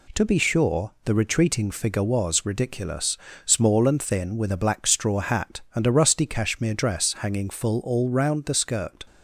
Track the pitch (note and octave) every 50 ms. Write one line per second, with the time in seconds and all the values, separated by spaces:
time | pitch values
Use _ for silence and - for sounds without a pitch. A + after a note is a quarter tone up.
0 | _ - - - G#3+ - G#3+ D#3+ - - - E3 D#3 F#2+ D#2+ D#2+ G2 - _ _
1 | _ - G#2+ G#2+ A2 - - - E3+ E3 - A#2 G#2+ G2+ - - - A2+ G2 G#2+
2 | G2 G#2+ B2 B2 F#2+ E2+ E2 - - G#2 G2 G2 B2+ B2+ - - G2 D#2+ D#2 D#2+
3 | - - - - - - - - - - - - A2+ A2 G#2 A2 A#2 C3+ D3 C#3+
4 | - - A2 F#2+ F2+ F2+ G#2 A2+ A2 F#2+ G2 F2 G#2+ G#2+ G#2 - - - - -
5 | - A2 G2+ G2+ F#2 - A#2+ G#2 - _ - - - - _ A#2 A2+ B2 A#2+ D3
6 | D#3+ - - - D#3 - - A2+ G#2+ - - - A#2 A2 G#2+ - - A#2+ F#2 E2
7 | - - - - - G#2 G2+ G2+ G2 F#2+ - - - A2+ G#2+ B2 - B2+ B2 A#2+
8 | B2 B2+ B2 B2+ C#3 D3 D3+ D3+ C#3+ - C#3 - - - B2+ G#2+ F2 - _ _
9 | - - _ _